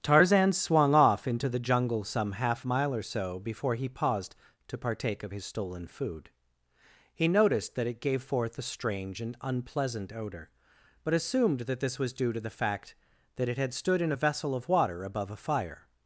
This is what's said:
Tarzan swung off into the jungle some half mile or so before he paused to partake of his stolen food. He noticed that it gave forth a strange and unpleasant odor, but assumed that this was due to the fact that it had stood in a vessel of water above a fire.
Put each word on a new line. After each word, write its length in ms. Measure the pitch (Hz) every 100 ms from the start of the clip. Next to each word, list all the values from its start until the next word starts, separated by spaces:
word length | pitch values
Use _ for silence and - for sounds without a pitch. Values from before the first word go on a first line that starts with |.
Tarzan 480 | - 151 180 196 190
swung 440 | 185 - 160 143
off 320 | 151 131 101 -
into 200 | 117 135
the 120 | 123
jungle 440 | 120 123 123 113
some 300 | 98 120 104
half 320 | 98 123 117
mile 300 | 127 127 143
or 80 | 123
so 360 | - 113 92 92
before 360 | 107 110 139
he 160 | 117 131
paused 440 | - 143 107 92 - _ _ -
to 100 | 117
partake 460 | 123 110 120 101
of 100 | 101
his 120 | 101
stolen 440 | - - 95 90 -
food. 420 | - 123 80 - _ _ _ _ _ _ _ _
He 140 | _ 165
noticed 480 | 190 214 120 -
that 140 | - 120
it 120 | 113
gave 220 | 143 131
forth 340 | - 131 117 -
a 100 | 117
strange 500 | - 117 98 95 95
and 160 | 113 120
unpleasant 720 | 131 127 127 147 135 117 95
odor, 380 | 113 107 82 80 _ _ _ _ _
but 120 | 160
assumed 480 | 165 - 254 226 131
that 180 | 120 127
this 180 | 131 -
was 160 | 127
due 180 | - 123
to 80 | 113
the 100 | 110
fact 440 | - 110 101 - - _ _ _ -
that 120 | 123
it 100 | 123
had 160 | 135
stood 260 | - - 185
in 120 | 165
a 40 |
vessel 400 | 135 151 143 147
of 140 | 131 -
water 340 | 180 117 87
above 280 | 95 104 98
a 60 | 107
fire. 500 | - 143 87 - _ _